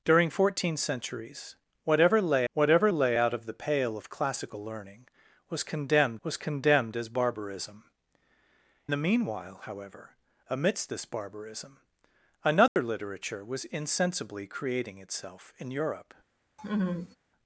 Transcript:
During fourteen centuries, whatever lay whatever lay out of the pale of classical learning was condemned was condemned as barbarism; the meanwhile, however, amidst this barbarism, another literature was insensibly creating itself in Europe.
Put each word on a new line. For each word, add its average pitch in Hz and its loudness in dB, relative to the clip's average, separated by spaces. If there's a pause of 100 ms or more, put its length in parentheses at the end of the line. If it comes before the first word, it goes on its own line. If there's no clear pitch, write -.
During 165 6
fourteen 190 0
centuries, 123 -8 (280)
whatever 170 6
lay 135 2
whatever 165 6
lay 127 2
out 120 4
of 110 -6
the 110 -8
pale 127 -2
of 101 -12
classical 123 -6
learning 110 -12 (400)
was 160 -6
condemned 143 2
was - -6
condemned 139 2
as 113 -4
barbarism; 107 -4 (1080)
the 143 2
meanwhile, 139 -2
however, 98 -12 (380)
amidst 156 0
this 110 -6
barbarism, 107 -10 (680)
another 160 6
literature 101 -6
was 127 -6
insensibly 139 -4
creating 123 -4
itself 92 -14
in 127 -8
Europe. 135 -6 (1300)